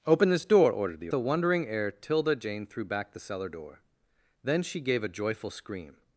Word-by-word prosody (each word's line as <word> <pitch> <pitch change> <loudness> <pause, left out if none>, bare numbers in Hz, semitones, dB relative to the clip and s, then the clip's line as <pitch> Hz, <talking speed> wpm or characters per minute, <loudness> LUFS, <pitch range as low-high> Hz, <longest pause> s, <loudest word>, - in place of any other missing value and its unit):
"Open 160 +5 +6
this 180 -3 +2
door," 210 -2 +8
ordered 90 -6 -4
the 85 0 -10
a - - +1
wondering 165 +6 +1
air 105 -2 -2
'Tilda 155 +8 0
Jane 105 -3 -7
threw 110 +3 -8
back 100 +1 -5
the - - -14
cellar 95 -2 -7
door. 80 -2 -15 0.6
Then 150 +8 +1
she 175 0 -6
gave 130 -5 0
a - - -1
joyful 110 +1 -5
scream. 90 -9 -12
110 Hz, 205 wpm, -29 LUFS, 100-155 Hz, 0.6 s, door